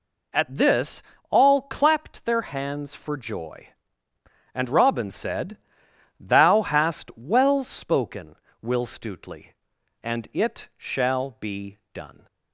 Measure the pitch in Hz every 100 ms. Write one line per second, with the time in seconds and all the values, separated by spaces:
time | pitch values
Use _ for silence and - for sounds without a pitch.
0 | _ _ _ 147 156 131 285 123 143 -
1 | - _ _ 226 277 277 269 - 294 311
2 | - - - 233 - 139 139 147 143 -
3 | - 147 120 98 80 - - _ _ _
4 | _ _ _ _ _ 131 123 143 262 147
5 | 104 - 98 92 170 214 _ _ _ _
6 | _ _ 95 131 160 214 196 151 160 -
7 | - - 127 233 269 277 254 - - 156
8 | 113 104 78 78 _ _ 113 123 120 -
9 | 113 92 - 80 - _ _ _ _ _
10 | 117 117 110 156 226 - - _ - -
11 | 127 131 135 120 107 101 101 101 _ 95
12 | 73 - 101 _ _